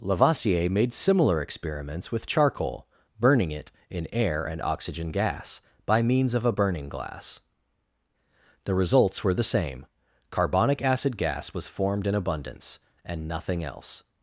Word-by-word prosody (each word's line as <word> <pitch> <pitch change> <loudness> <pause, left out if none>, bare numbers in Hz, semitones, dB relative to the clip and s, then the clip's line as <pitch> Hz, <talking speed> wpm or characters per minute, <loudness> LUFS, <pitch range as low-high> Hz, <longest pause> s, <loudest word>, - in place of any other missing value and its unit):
Lavoisier 95 - +3
made 105 +6 +1
similar 160 - +4
experiments 75 +3 -6
with 115 -1 -3
charcoal, 150 -4 +1 0.3
burning 120 - +5
it 75 0 -8 0.2
in 85 -3 -5
air 95 -10 0
and 80 +1 -6
oxygen 80 +1 -3
gas, - - -2 0.2
by 110 +2 +4
means 125 +1 +2
of 120 -1 0
a 120 - +4
burning 95 -10 0
glass. - - -7 1.2
The 95 - -1
results 95 +2 +4
were 95 -2 +3
the 120 +2 +4
same: 70 -7 -2 0.4
carbonic 140 +10 +2
acid 130 -2 +1
gas - - -1
was - - -2
formed 100 +1 -2
in 100 - +1
abundance, 75 -9 -4 0.2
and 80 -2 -7
nothing 85 +2 -4
else. 80 - -7
95 Hz, 145 wpm, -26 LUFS, 80-120 Hz, 1.2 s, burning